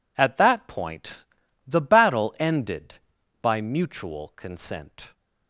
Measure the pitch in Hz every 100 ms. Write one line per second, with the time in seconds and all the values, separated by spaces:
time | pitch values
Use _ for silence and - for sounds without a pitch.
0 | _ - 135 - 214 240 - - 85 82
1 | - - _ _ _ _ - 165 139 220
2 | 220 120 107 - 160 156 104 80 76 -
3 | _ _ _ _ 117 110 107 143 180 -
4 | 92 76 76 - 95 90 - 87 73 -
5 | - _ _ _